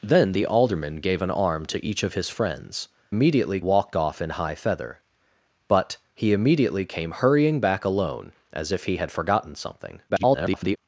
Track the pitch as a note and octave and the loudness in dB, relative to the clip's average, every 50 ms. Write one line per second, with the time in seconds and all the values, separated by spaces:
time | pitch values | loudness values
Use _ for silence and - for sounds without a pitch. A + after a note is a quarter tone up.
0 | - G#2 C#3+ F#3 C3 F#2+ F#2 G2 G#2 - G#2 A2+ B2 A#2 G2 D#2+ D2+ D2 D#2 D#2+ | 2 4 6 6 6 4 2 0 0 2 4 4 4 4 2 -2 -4 -6 -8 -4
1 | D#2+ F#2+ F#2 E2 F#2+ F2+ - F2+ G2 F2+ D#2+ D#2 D#2+ - - F#2+ - A2 G#2 - | 0 0 0 0 0 -2 0 0 0 0 0 -2 -4 -6 -6 -4 -4 -4 -2 -2
2 | - F#2+ - F#2+ F2 - - - A2+ F#2 D2 - G1+ - - - - _ _ _ | -2 -2 -2 -4 -6 -6 -2 -2 -2 -2 -2 -6 -10 -12 -12 -12 -12 _ _ _
3 | _ _ G2+ G#2+ C3+ E3+ D3 B2+ E2 D2+ G2 F#2+ E2 F#2 G2 G2+ G2 - - E2+ | _ _ 0 2 2 4 4 2 0 0 -2 -2 0 2 2 2 2 0 -2 -2
4 | D#2+ D2+ D2+ - F2 D#2+ D#2 - E2 D#2 D2+ - - A2 F#2 - B1+ A#1 B1 _ | -2 -2 -2 -4 -6 -6 -4 -4 -4 -4 -6 -4 -2 -2 -2 -2 -6 -12 -12 _
5 | _ _ _ _ _ _ _ _ _ _ _ _ _ _ G#2 F#2+ - - - - | _ _ _ _ _ _ _ _ _ _ _ _ _ _ 2 2 2 -2 -12 -16
6 | _ _ _ - A#2 G#2+ G#2 G2+ G#2+ C3+ E3+ D3 B2+ - - G2 F#2+ - - - | _ _ _ -2 2 2 2 4 4 2 4 4 2 0 0 -4 -6 -6 -6 -8
7 | E2 E2 D#2+ - - C3 C#3+ D3 D3 D3+ D#3 C#3 G#2+ F#2+ F#2+ F#2+ - G2 F#2+ G2+ | -6 -6 -4 2 2 4 4 4 4 2 2 2 2 0 0 0 0 0 0 0
8 | F#2+ D2+ C2 A1 G1+ G1+ _ _ _ _ - D2 D#2+ D#2 F#2+ F2+ - - F#2 E2+ | 0 -2 -4 -8 -12 -16 _ _ _ _ -8 -8 -4 -4 -4 -4 -2 -2 -2 -2
9 | E2+ D#2 - - E2 F#2 G2+ A2 - D#2 C#2+ - - - - _ - G1+ G1+ - | -2 -4 -4 -4 0 0 0 0 0 -6 -14 -12 -12 -12 -12 _ -16 -16 -16 -16
10 | _ _ G#2 F#2 - B2+ C#3 - E3 F2+ F#2+ - - F#2 G2 _ _ | _ _ -2 2 4 2 2 2 0 -2 -2 -2 -2 -2 -2 _ _